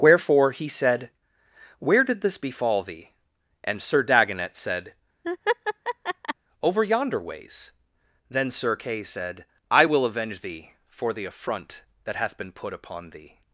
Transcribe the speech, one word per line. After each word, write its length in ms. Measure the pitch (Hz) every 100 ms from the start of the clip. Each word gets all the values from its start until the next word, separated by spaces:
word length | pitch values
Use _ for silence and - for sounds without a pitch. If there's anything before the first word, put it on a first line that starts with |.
Wherefore 500 | 151 170 - 143 135
he 160 | 123 151
said, 440 | - 131 123 127 _ _ _ _ _ - _
"Where 260 | 143 220
did 180 | 262 220
this 180 | 202 -
befall 420 | 139 - 120 101
thee?" 320 | 92 82 - _ _ _ _ _
And 200 | - 104
Sir 180 | - 147
Dagonet 520 | 123 123 104 95 87
said, 400 | - 107 90 90 _ _ _ 339 359 - 480 415 - - - 359 - - - _ _
"Over 200 | 165 196
yonder 380 | 208 226 277 127
ways." 520 | 85 76 50 - - _ _ _ _ _ _
Then 200 | 131 131
Sir 240 | - 123
Kay 280 | 110 127 110
said: 420 | 98 - 90 90 - _ _
"I 140 | 123
will 220 | 160 147
avenge 360 | 123 110 110 95
thee 340 | 95 80 80 _ _
for 260 | - 117
the 120 | 107
affront 580 | 92 - - 104 - - _ _
that 100 | -
hath 220 | 104 113 -
been 160 | 95
put 200 | - 104
upon 360 | 92 - 87 85
thee. 320 | 80 78 _ _